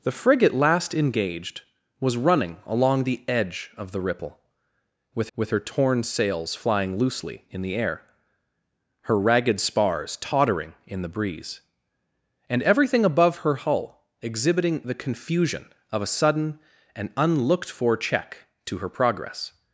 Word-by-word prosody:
The -, -, 0 dB
frigate 255 Hz, -, +5 dB
last 160 Hz, +7 st, +3 dB
engaged 105 Hz, -, -1 dB, 0.4 s
was 130 Hz, -3 st, 0 dB
running 120 Hz, -, +2 dB
along 130 Hz, +4 st, +2 dB
the 125 Hz, -2 st, -3 dB
edge 105 Hz, -8 st, -2 dB
of 100 Hz, -3 st, -10 dB
the 95 Hz, -, -4 dB
ripple, 95 Hz, -, -6 dB, 0.7 s
with 110 Hz, -1 st, -3 dB
with 110 Hz, -1 st, -3 dB
her 105 Hz, -, +2 dB
torn 130 Hz, 0 st, +1 dB
sails 100 Hz, -7 st, -1 dB
flying 100 Hz, -4 st, -1 dB
loosely 125 Hz, +3 st, -3 dB
in 95 Hz, -, -8 dB
the 95 Hz, 0 st, -4 dB
air, 115 Hz, +1 st, -3 dB, 1.0 s
her 110 Hz, -, +1 dB
ragged 115 Hz, 0 st, +3 dB
spars -, -, 0 dB
tottering -, -, 0 dB
in 95 Hz, -2 st, -8 dB
the 85 Hz, -, -5 dB
breeze, 90 Hz, -2 st, -6 dB, 0.9 s
and 120 Hz, 0 st, +1 dB
everything 245 Hz, -, +5 dB
above 170 Hz, 0 st, +4 dB
her 150 Hz, -3 st, +1 dB
hull -, -, -3 dB
exhibiting 160 Hz, +8 st, +1 dB
the 125 Hz, +1 st, -5 dB
confusion 155 Hz, +7 st, -3 dB, 0.2 s
of 110 Hz, -1 st, -3 dB
a 100 Hz, -, -2 dB
sudden 155 Hz, 0 st, +1 dB, 0.3 s
and 100 Hz, -1 st, -8 dB
unlooked 155 Hz, +2 st, +2 dB
for 120 Hz, -2 st, +1 dB
check 115 Hz, -, -3 dB, 0.2 s
to -, -, -6 dB
her -, -, -6 dB
progress. -, -, -2 dB
120 Hz, 145 wpm, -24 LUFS, 105-155 Hz, 1.0 s, frigate